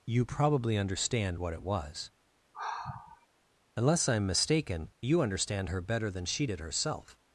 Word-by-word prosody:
You 120 +1 +2
probably 140 -4 +2
understand 95 -1 0
what 85 -1 -4
it 80 - -9
was. 85 -5 -5 1.6
Unless 150 +9 +4
I - - +4
am 100 -2 0
mistaken, 95 - +2
you 165 +8 +4
understand 95 - -1
her 95 0 -3
better 115 +4 -1
than 90 -3 -7
she 145 - +1
did 105 -10 -2
herself. 80 0 -3
100 Hz, 145 wpm, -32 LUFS, 90-125 Hz, 1.6 s, Unless